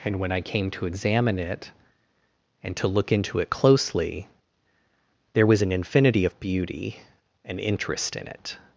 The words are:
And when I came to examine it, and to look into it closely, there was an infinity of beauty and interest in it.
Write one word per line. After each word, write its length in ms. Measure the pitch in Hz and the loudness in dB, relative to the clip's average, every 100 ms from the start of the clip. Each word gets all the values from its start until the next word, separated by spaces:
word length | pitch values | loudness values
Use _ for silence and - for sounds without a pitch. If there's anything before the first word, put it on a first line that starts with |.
And 140 | 107 98 | -4 -2
when 140 | 92 | -2
I 100 | 92 | -2
came 300 | - 110 95 | -2 -2 -2
to 140 | - | -4
examine 540 | 92 92 107 113 120 95 | -6 -2 0 2 2 -2
it, 320 | 87 - - _ _ _ _ _ _ _ _ _ | -4 -8 -12 _ _ _ _ _ _ _ _ _
and 120 | 98 | -12
to 120 | 92 98 | -4 0
look 240 | 98 - | 0 2
into 280 | 107 95 87 | 0 0 -4
it 100 | 87 | -4
closely, 800 | - 135 139 - 87 82 82 - _ _ _ _ _ _ _ _ _ _ | 2 4 4 2 -4 -4 -6 -12 _ _ _ _ _ _ _ _ _ _
there 140 | 110 110 | 4 6
was 160 | 107 | 6
an 80 | 98 | 4
infinity 540 | 92 90 139 135 110 | 0 2 4 4 4
of 140 | 90 - | 0 -2
beauty 640 | 101 92 87 - 104 - - _ _ _ | -4 -2 -2 -6 -10 -12 -20 _ _ _
and 140 | - 95 | -12 -6
interest 560 | 104 101 - - - | -2 -2 -4 -6 -6
in 100 | - | -8
it. 320 | - - - - _ | -12 -16 -16 -18 _